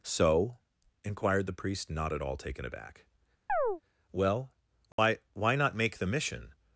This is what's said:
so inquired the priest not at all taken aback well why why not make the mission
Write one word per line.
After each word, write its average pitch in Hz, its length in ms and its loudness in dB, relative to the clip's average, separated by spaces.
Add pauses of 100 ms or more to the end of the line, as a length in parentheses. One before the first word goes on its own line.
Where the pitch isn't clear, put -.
so 87 540 4 (460)
inquired 101 420 2
the 90 80 -4
priest 95 380 -6
not 78 220 -2
at 73 100 -4
all 67 160 -4
taken - 260 -8
aback - 420 -12 (1080)
well 98 400 0 (360)
why 110 300 2 (140)
why 113 240 0
not 139 180 0
make 110 220 -2
the 95 100 -2
mission 62 460 -4 (220)